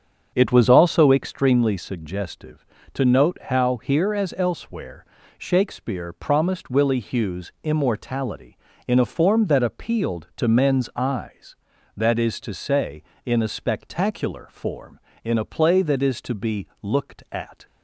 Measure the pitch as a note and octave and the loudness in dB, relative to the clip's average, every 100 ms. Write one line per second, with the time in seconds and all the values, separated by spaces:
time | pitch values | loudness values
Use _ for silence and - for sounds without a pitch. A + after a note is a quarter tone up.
0 | _ _ _ - B2+ B2 A#2+ C3 E3+ - | _ _ _ 0 4 4 8 6 6 4
1 | D3 C3+ - - C#3 B2 A#2 G2 - F2+ | 4 4 0 -2 2 4 2 -2 -6 -10
2 | D#2 G2 F#2+ - C#2+ - _ _ - - | -6 -6 -6 -10 -18 -20 _ _ -14 0
3 | C3 B2+ D3+ - - C3 B2+ B2+ - C#3+ | 4 4 2 0 -4 0 0 -2 -2 0
4 | G3 G#3 F#3+ - F3+ E3+ - E2+ C#2+ - | 0 -2 -4 -2 -4 -4 -10 -12 -12 -16
5 | _ _ - _ - F3+ G3+ - - F#2 | _ _ -20 _ 0 0 0 -6 -6 -6
6 | E2+ - - D3 F3 F#3 - B2+ C#3+ C3 | -6 -10 0 0 0 -4 0 2 2 0
7 | - B2 G#2 F2+ F2 _ D3+ D3+ C3+ G#2+ | -2 -2 -2 -4 -10 _ -4 0 0 -2
8 | - C3 C3 C#2+ B1 _ _ _ - B2+ | -6 -6 -6 -8 -14 _ _ _ 0 2
9 | B2 - F3 A3+ G3 C#3 A#2 - - A#3 | 2 2 2 2 2 2 0 -4 -4 -2
10 | C#3 F2 - - A#2 A#2 C#3 C3+ A#2+ - | -2 -6 -10 -2 2 4 4 2 -2 -4
11 | C3 B2+ - _ - - _ _ _ - | -4 -4 -8 _ -20 -20 _ _ _ -2
12 | A2 A2+ A#2 - - F#2+ - C#3 F#2 D2+ | 0 2 0 -2 -10 -10 -2 -2 -2 -10
13 | _ _ - A#2+ A2 - - A2 - - | _ _ -2 0 0 -4 -4 -4 -6 -4
14 | G3+ - A2+ C#2 - - G#2+ C2+ A#1 D2 | -4 -2 -6 -6 -16 -8 -6 -6 -14 -20
15 | _ _ A2+ A#2 G#2+ - D#3+ F#3 D#3+ C3+ | _ _ -2 -2 -2 0 2 2 0 0
16 | C#3 C3 - G#2+ A2+ G#2 F#2+ _ G2+ C3 | 0 -2 -6 -6 -4 -4 -8 _ -2 -2
17 | - - - F#2+ - - - _ | -4 -20 -12 -10 -10 -18 -20 _